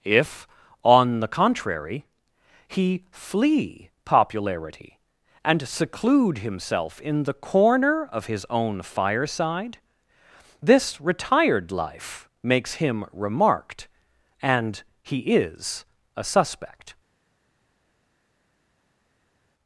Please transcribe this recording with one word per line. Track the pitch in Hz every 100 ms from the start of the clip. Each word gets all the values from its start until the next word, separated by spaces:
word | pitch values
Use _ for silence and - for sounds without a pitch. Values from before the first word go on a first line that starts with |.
If, | 98 107 151 - - _ _ _
on | 117 123 123 117
the | 110
contrary, | - 208 - 107 80 76 127 - _ _ _ _ _ _
he | - 185 180 _
flee | - - 202 285 302 101 - - _
popularity | - 139 107 107 101 87 80 - - _ _ _ _ _
and | - 160 135
seclude | - 160 - 226 285 226 120
himself | 107 92 - 98 80 -
in | 147 151
the | 143
corner | - - 190 214 254 277 320
of | 294 113 110
his | 107 -
own | 117 113 98
fireside, | 90 - 98 110 143 - 160 170 233 - _ _ _ _ _ - - _
this | 147 254 - -
retired | 151 180 - 269 320 113 85
life | 92 78 69 - - - _
makes | 120 127 -
him | - 151 110 101
remarked, | 90 101 123 208 87 - - - _ _ _ _ _
and | 139 127 113 104 - _
he | - 135
is | - 220 87 - - - - _ _ -
a |
suspect. | 104 202 160 - - - - - _ _ _ _ _ _ _ _ _ _ _ _ _ _ _ _ _ _ _ _ _ _ _ _ _ _